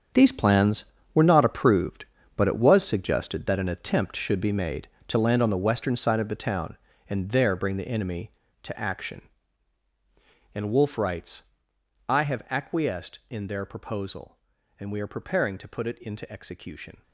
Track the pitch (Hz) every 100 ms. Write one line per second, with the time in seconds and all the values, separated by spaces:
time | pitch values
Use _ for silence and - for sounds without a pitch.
0 | _ - 262 - 104 101 104 107 - _
1 | _ 156 160 160 120 - 131 95 82 -
2 | - _ _ - 98 - 123 190 - 104
3 | 92 64 - - - 95 92 87 - 175
4 | 87 - - 101 104 101 85 67 - _
5 | - 117 113 120 117 95 101 123 - 120
6 | - 113 107 110 - 98 80 - _ _
7 | _ 101 92 123 120 92 98 95 - 110
8 | 92 87 - _ _ _ - - 104 92
9 | - - - _ _ _ _ _ _ _
10 | _ _ _ _ _ 104 104 123 143 113
11 | 98 87 - - _ _ _ _ _ _
12 | - 135 147 123 - 135 - 165 143 90
13 | - - _ 113 98 101 98 107 - 107
14 | 98 - - _ _ _ _ _ 101 104
15 | 104 - - 190 117 95 - - 117 -
16 | 110 107 - 104 - - - 73 - 82
17 | _